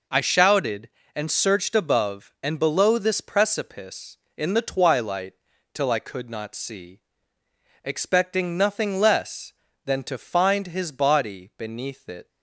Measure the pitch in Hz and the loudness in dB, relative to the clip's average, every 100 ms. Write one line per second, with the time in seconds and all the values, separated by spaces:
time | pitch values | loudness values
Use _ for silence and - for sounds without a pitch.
0 | _ 139 - - 185 202 135 104 110 _ | _ -2 2 4 6 6 2 -6 -10 _
1 | _ - 156 - 196 196 - 220 151 123 | _ -6 -4 0 2 2 2 -2 2 2
2 | 104 101 - _ 143 156 156 160 208 233 | 2 -4 -14 _ -6 0 2 4 4 4
3 | 202 - - 202 208 - - - 95 - | 0 -2 -2 0 2 0 -8 -12 -14 -14
4 | - - _ - 156 214 233 - 175 135 | -18 -20 _ -6 -2 -2 -2 2 4 4
5 | 110 98 92 _ _ _ _ - 135 113 | 0 -6 -8 _ _ _ _ -4 0 0
6 | - 127 123 110 104 - - 104 87 95 | -2 -10 -8 -8 -10 -12 -12 -12 -14 -20
7 | _ _ _ _ _ _ _ _ 139 - | _ _ _ _ _ _ _ _ -10 -8
8 | - 180 180 190 180 170 202 202 208 190 | 0 0 2 -2 -2 0 -2 0 -4 2
9 | 214 147 - - - _ _ _ - 135 | 2 2 -2 -14 -16 _ _ _ -4 -4
10 | 131 127 - 175 190 202 180 175 170 131 | -4 -10 -2 2 2 0 -4 -6 -8 0
11 | 139 151 117 95 92 _ 113 113 135 131 | 2 2 0 -10 -18 _ -8 -6 -8 -10
12 | - 90 - _ | -14 -14 -14 _